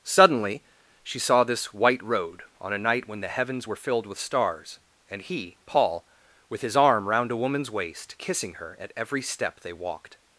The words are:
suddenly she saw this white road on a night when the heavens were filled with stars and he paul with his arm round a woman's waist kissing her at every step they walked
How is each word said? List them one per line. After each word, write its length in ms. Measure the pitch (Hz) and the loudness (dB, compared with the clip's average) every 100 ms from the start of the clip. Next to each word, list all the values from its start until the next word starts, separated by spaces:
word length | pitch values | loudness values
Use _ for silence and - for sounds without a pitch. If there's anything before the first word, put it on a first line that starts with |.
suddenly 600 | - - 190 127 104 110 _ _ _ _ | 2 8 8 8 0 -4 _ _ _ _
she 160 | - 127 | -10 -6
saw 240 | - 123 | 4 6
this 300 | 120 117 - | 6 2 -4
white 280 | 104 120 127 | 4 4 4
road 400 | 107 110 85 87 - _ | 0 0 -2 -8 -20 _
on 100 | 95 | -6
a 80 | 101 | -2
night 300 | 110 123 110 | 0 0 -2
when 100 | 107 | -8
the 80 | 95 | -6
heavens 400 | 131 127 127 113 | -4 -4 -6 -8
were 100 | 101 | -8
filled 300 | - 117 104 | -2 -2 -2
with 140 | 98 | -12
stars 600 | - 135 101 80 - - _ _ _ | -4 0 0 -2 -14 -20 _ _ _
and 140 | 101 | -14
he 340 | - 180 87 _ - | -8 -8 -8 _ 0
paul 400 | 151 104 85 _ _ _ _ _ | 2 2 -2 _ _ _ _ _
with 140 | 110 | -8
his 140 | 120 127 | 0 4
arm 320 | 143 110 98 | 6 4 2
round 220 | 113 120 | 0 0
a 60 | 117 | -2
woman's 340 | 131 139 127 | -2 -2 -4
waist 460 | 104 85 - - - | -4 -6 -8 -18 -12
kissing 360 | - 180 101 | -6 -6 -6
her 220 | 82 82 92 | -10 -14 -14
at 120 | 101 - | -12 -8
every 260 | 113 139 | -6 -6
step 380 | 127 - 98 - | -6 -4 -6 -6
they 120 | 90 | -14
walked 460 | 82 87 82 - - _ | -8 -8 -8 -12 -20 _